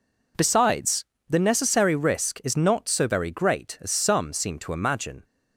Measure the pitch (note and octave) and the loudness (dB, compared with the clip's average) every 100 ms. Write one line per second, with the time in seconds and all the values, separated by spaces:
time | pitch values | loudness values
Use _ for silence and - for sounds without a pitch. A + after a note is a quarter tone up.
0 | _ _ _ - D#3+ A3 A#3 C#2+ - - | _ _ _ 0 2 4 2 0 -2 -4
1 | - _ _ E3 F#3+ A#3 C4+ A#3 G3 D3 | -6 _ _ 2 4 2 2 2 2 2
2 | D3 F#2+ - - C3+ D3+ F3 A3+ - - | 0 0 -4 -6 -4 2 2 2 -2 -2
3 | C3 G2+ E2+ E2+ F#3+ F#2 - - - - | 0 0 -2 0 0 0 -6 -12 -6 -2
4 | - G3+ D#2+ - G2+ D2+ - E2 A2+ C#3 | 2 0 -2 -6 -6 -6 -6 -2 -2 -2
5 | - C2 _ _ _ | -8 -12 _ _ _